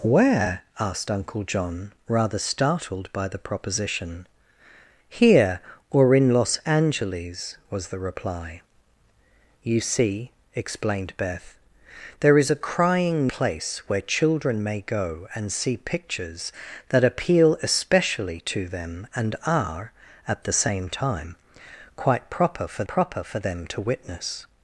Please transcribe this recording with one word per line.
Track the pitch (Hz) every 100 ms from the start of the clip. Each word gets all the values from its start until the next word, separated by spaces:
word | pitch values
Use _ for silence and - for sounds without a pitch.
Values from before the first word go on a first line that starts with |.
"Where?" | 113 143 269 202 90 92 _ -
asked | 107 87 -
Uncle | 101 95 110
John, | 98 101 87 87 101 _ -
rather | 113 110 101
startled | - - 135 170 - 95 95
by | 98 95
the | 95
proposition. | - 101 107 104 101 - 87 85 92 _ _ _ - - _ _ _
"Here, | - 233 175 98 90 - - _
or | 139 131
in | 135 135
Los | 120 113 -
Angeles," | - 156 160 - 101 90 87 87 - - _
was | 101 90
the | 95
reply. | 92 - 101 87 82 82 _ _ _ _ _ _ _ _ _ _
"You | 120 113
see," | - - 113 101 123 _ _
explained | - - - 110 101 92 -
Beth, | 95 90 - _ _ _ - - - -
"there | 147 147
is | 139
a | 147
crying | - - 175 180 175 165 131
place | - 120 80 - - -
where | 98
children | - - 160 160 135 110
may | 104 107
go | - 110 90 80 87
and | 110 104
see | - 135 117
pictures | - 175 - - 85 85 - - - - _
that | 131
appeal | 123 - - 175 160 160
especially | - - - 190 - - 92 82
to | - 104 90
them | 90 85 82 104 -
and | 110 -
are, | - 165 101 80 107 _ - - -
at | 120
the | -
same | - - 98 90
time, | - 135 90 82 - _ - - - - -
quite | - 120 -
proper | - 175 - 90
for | - 101
proper | - 175 -
for | - 113
them | 95 87 82
to | -
witness. | 104 131 - 87 - - - _